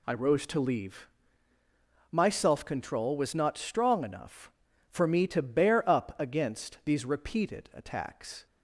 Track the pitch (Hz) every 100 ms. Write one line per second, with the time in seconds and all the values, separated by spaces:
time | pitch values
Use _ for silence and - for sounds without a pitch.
0 | - 120 131 147 - 160 127 120 98 -
1 | - _ _ _ _ _ _ _ _ _
2 | _ 170 190 - 175 143 - 139 - 131
3 | 113 147 135 160 151 - - 226 247 220
4 | 117 - 57 - - _ _ _ _ -
5 | 165 170 185 175 135 117 196 226 - 151
6 | - - 139 147 131 110 - - - 147
7 | 123 143 - 226 202 - - - - 104
8 | - - - - _ _